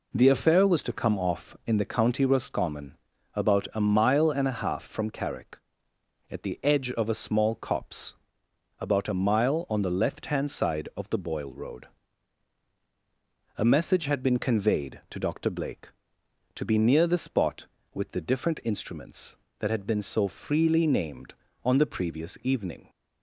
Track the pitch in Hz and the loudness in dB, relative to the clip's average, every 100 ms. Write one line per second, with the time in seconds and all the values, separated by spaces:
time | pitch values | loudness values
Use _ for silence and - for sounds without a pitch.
0 | _ 113 127 135 160 170 202 170 - - | _ 4 6 6 4 4 4 2 -2 0
1 | 110 104 90 87 - - - 107 101 - | 0 2 0 -2 -6 -12 0 0 0 2
2 | 113 120 135 131 - - 87 73 71 - | 2 2 2 2 0 -2 -2 -4 -10 -16
3 | _ _ _ 107 104 101 - 113 104 104 | _ _ _ -2 2 2 2 0 2 4
4 | 117 143 160 139 135 117 98 73 - - | 4 4 2 0 -2 -2 -4 -4 -6 -6
5 | 107 - 82 67 - - _ _ _ _ | -6 -4 -6 -6 -12 -20 _ _ _ _
6 | _ _ _ - 98 - 143 147 123 117 | _ _ _ -8 -6 -2 0 0 0 -2
7 | 107 110 - 110 107 110 - 73 - - | -2 -2 0 2 2 -2 -4 -4 -4 -8
8 | - - _ _ _ _ _ _ 98 101 | -8 -10 _ _ _ _ _ _ 0 0
9 | - 92 98 107 123 160 - 107 92 90 | 2 -2 2 2 2 -2 -2 -2 0 0
10 | 117 - - 143 143 - 90 78 78 - | 0 -2 -4 -2 -2 -2 -2 -2 -6 -10
11 | 101 110 85 78 71 65 69 64 - _ | -4 -4 -2 -4 -4 -10 -10 -12 -16 _
12 | _ _ _ _ _ _ _ _ _ _ | _ _ _ _ _ _ _ _ _ _
13 | _ _ _ _ _ - 110 139 - 185 | _ _ _ _ _ 0 2 2 2 0
14 | 143 139 131 123 - 113 101 87 69 - | 0 -2 0 0 2 2 2 2 -2 -12
15 | _ - 95 - - 87 73 60 - _ | _ -4 -4 -2 -4 -2 -6 -8 -18 _
16 | _ _ _ _ _ - 98 110 110 143 | _ _ _ _ _ -8 0 2 4 4
17 | 170 170 - - 78 - - _ _ - | 2 0 0 0 0 -2 -20 _ _ -8
18 | 98 92 82 127 170 160 117 104 - 82 | -4 -4 -2 0 0 -2 -4 -4 -4 -8
19 | 55 - - - _ _ 104 107 101 107 | -10 -12 -12 -14 _ _ -2 -2 -2 -2
20 | 101 - 101 - - 151 160 160 160 120 | 0 0 0 -4 -4 0 2 2 2 2
21 | 80 64 - - _ _ 123 135 147 - | 0 -8 -16 -20 _ _ 0 2 2 0
22 | 87 78 82 - 131 131 95 67 - _ | -4 -2 -8 -4 -2 -2 -2 -8 -16 _
23 | _ _ | _ _